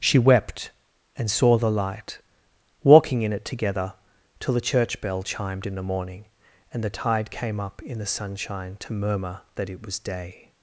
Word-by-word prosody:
She - - +6
wept 125 -4 +4 0.4
and 115 - -3
saw 120 +2 +5
the 115 -1 +1
light, 100 -3 -4 0.6
walking 140 -4 +9
in 110 -1 -1
it 100 - -5
together, 100 -6 -3 0.5
till 125 - -1
the 120 - -1
church 125 -4 +1
bell 95 -2 -4
chimed 95 0 -5
in 100 - -6
the 95 - -6
morning, 95 +2 -6 0.5
and 115 -2 -4
the 105 - -2
tide 110 +1 -2
came 110 -3 -5
up 100 -1 -8
in 120 -3 -8
the 105 - -7
sunshine 100 -1 -5
to 110 - -10
murmur 100 -3 -3 0.2
that 100 -1 -4
it 95 +3 -12
was 100 -2 -5
day. 90 -3 -10
100 Hz, 180 wpm, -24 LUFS, 95-115 Hz, 0.6 s, walking